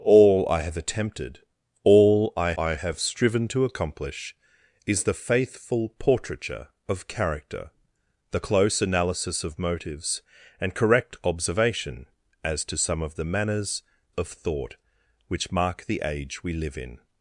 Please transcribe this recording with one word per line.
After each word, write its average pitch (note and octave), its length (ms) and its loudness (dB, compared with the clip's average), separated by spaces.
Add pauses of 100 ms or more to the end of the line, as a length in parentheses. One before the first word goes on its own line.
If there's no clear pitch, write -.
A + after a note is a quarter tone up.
All G2+ 460 8
I E2 120 0
have D#2+ 160 -6
attempted E2 640 -6 (420)
all G#2 540 8
I F2 200 0
I E2 180 0
have D#2+ 240 -4
striven A#2 500 0
to C3 160 0
accomplish D2+ 680 -8 (520)
is G#2 180 0
the G2 100 0
faithful A#2+ 840 -2
portraiture - 680 -2 (200)
of F#2 180 -6
character, D2+ 640 -6 (640)
the F#2+ 80 -2
close G#2 420 2
analysis F2+ 600 -2
of D#2+ 140 -8
motives, E2+ 640 -6 (380)
and F#2 140 -6
correct A#2 480 2
observation F2 840 -2 (360)
as D#2+ 220 -4
to - 120 -8
some D#2+ 260 -2
of D#2 120 -6
the D#2+ 100 -6
manners G#2 580 -4 (280)
of - 180 -6
thought C#2+ 480 -6 (500)
which - 240 -6
mark F2+ 340 -2
the G#2+ 200 -4
age D2 380 -8
we F2 100 -4
live D#2 240 -6
in. B1 220 -12 (220)